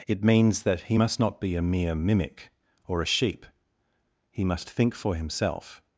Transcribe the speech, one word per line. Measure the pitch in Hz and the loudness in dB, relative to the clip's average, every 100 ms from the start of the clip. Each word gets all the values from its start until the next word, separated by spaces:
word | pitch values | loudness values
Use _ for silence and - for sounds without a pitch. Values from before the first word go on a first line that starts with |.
| - | -4
It | 98 | 0
means | 107 113 113 101 | 4 6 6 2
that | - 87 | -2 -2
he | - | 0
must | 110 113 - | 2 2 2
not | 110 - | -2 -2
be | 98 | -4
a | 87 | -2
mere | 87 90 87 | 0 0 0
mimic | 80 87 107 71 - - _ _ _ - | -2 2 2 0 -8 -20 _ _ _ -6
or | 87 | -4
a | 82 | -2
sheep. | - 117 - - _ _ _ _ _ _ _ _ | -2 -2 -4 -18 _ _ _ _ _ _ _ _
He | - | -4
must | 95 85 - | -2 -4 -6
think | - 120 | -2 -2
for | - 107 | -2 -6
himself. | 82 78 - 98 - - - _ | -4 -6 -4 -4 -6 -14 -20 _